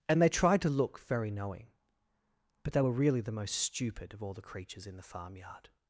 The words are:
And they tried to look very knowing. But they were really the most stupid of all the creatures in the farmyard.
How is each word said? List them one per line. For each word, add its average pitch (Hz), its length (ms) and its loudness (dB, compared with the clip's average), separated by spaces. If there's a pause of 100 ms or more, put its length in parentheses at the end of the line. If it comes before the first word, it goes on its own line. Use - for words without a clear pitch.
And 160 140 6
they 165 80 8
tried 185 340 4
to 160 80 2
look 135 300 0
very 113 320 -4
knowing. 101 360 -6 (960)
But 143 100 -4
they 143 100 2
were 131 120 4
really 131 300 4
the 110 100 -6
most 107 240 -6
stupid - 580 -6
of 104 80 -12
all 98 120 -6
the 101 80 -12
creatures 98 460 -14
in 92 80 -14
the 92 60 -16
farmyard. 92 680 -14 (200)